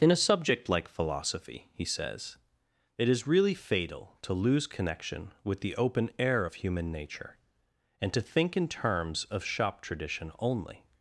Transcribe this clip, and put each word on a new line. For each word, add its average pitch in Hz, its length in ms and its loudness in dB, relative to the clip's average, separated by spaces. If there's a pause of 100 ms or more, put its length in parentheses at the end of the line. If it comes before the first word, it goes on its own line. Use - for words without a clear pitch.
"In 156 80 8
a 175 60 8
subject 160 520 2
like 87 200 2
philosophy," - 880 -4
he 87 100 -4
says, - 520 -6 (600)
"it 120 100 2
is 123 200 2
really 190 260 4
fatal 78 720 -2
to 98 100 -2
lose 123 320 4
connection - 640 -6 (120)
with 98 160 -2
the 98 160 -4
open 117 420 0
air 127 280 2
of - 180 -6
human 87 300 -2
nature, - 480 -10 (600)
and 98 140 -2
to 120 80 0
think 170 340 0
in 175 140 2
terms 85 600 -2
of 101 120 -4
shop - 380 -2
tradition 78 580 -8
only." 117 460 -4 (160)